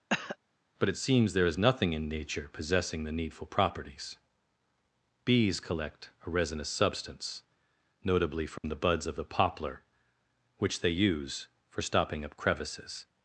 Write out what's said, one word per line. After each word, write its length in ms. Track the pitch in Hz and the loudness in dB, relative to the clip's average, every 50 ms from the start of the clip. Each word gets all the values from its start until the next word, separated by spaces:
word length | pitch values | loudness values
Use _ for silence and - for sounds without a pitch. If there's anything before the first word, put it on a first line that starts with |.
| _ _ - - - - - _ _ _ _ _ _ _ _ _ | _ _ -2 -2 -2 -12 -12 _ _ _ _ _ _ _ _ _
But 100 | - 98 | 0 0
it 100 | 90 - | 0 -2
seems 340 | - - 135 123 113 98 | 2 4 6 6 6 6
there 140 | 82 95 90 | 4 4 4
is 100 | 85 80 | 4 4
nothing 380 | 90 101 127 127 - 101 87 80 | 4 4 4 4 4 0 0 0
in 140 | 78 78 76 | -2 -4 -4
nature 420 | 78 78 76 - - 82 73 73 | -4 -4 -4 -4 -6 -8 -8 -8
possessing 520 | - - 80 76 92 90 85 - - 80 78 | -10 -10 -2 2 2 2 2 0 -6 -6 -4
the 80 | 78 | -4
needful 340 | 78 82 82 78 - - - | -4 -4 -4 -6 -8 -12 -14
properties. 720 | - - - 98 90 - 80 73 71 - - - - - _ _ _ _ _ _ _ _ _ _ _ _ _ _ _ _ _ _ _ _ _ _ | -4 2 2 2 2 0 -6 -12 -12 -12 -12 -14 -14 -14 _ _ _ _ _ _ _ _ _ _ _ _ _ _ _ _ _ _ _ _ _ _
Bees 360 | - 123 120 113 98 85 - | 4 4 6 4 4 2 -2
collect 500 | - - 90 80 76 73 - _ - - _ _ - | -4 -4 -4 -4 -4 -6 -10 _ -20 -20 _ _ -8
a 40 | 87 | -2
resinous 380 | 82 87 85 80 80 76 73 - | 0 0 0 0 -2 -6 -6 -6
substance, 760 | - - 101 92 - - - - 69 - - - - - _ _ _ _ _ _ _ _ _ _ _ _ _ | 0 2 2 2 2 -2 -10 -12 -12 -12 -10 -12 -12 -12 _ _ _ _ _ _ _ _ _ _ _ _ _
notably 420 | 98 92 90 87 76 76 80 78 | 2 2 2 2 2 0 -4 -6
from 220 | 71 - - - 78 | -6 -8 -8 -6 -6
the 80 | 76 | -4
buds 300 | 71 - 90 85 80 - | 0 2 2 2 2 0
of 100 | 80 76 | -6 -6
the 80 | - 76 | -6 -8
poplar, 580 | - - - 98 87 - - 78 71 67 - _ _ _ _ _ _ _ _ _ _ _ _ _ _ _ _ | -6 2 2 2 2 2 -4 -8 -8 -8 -10 _ _ _ _ _ _ _ _ _ _ _ _ _ _ _ _
which 220 | 104 95 - - | -2 -2 0 0
they 100 | - 90 | 0 0
use 580 | 85 85 104 101 82 73 71 65 - - - _ _ _ _ _ | 2 4 4 4 4 0 -4 -8 -10 -10 -12 _ _ _ _ _
for 140 | - - | -8 -6
stopping 420 | - - - 95 82 - - 78 73 | -4 0 2 2 2 2 -4 -8 -8
up 120 | 73 - | -10 -10
crevices. 720 | - - 98 87 - 69 - - - - - - - - _ _ _ | -2 0 0 0 0 -4 -8 -8 -12 -12 -14 -14 -14 -16 _ _ _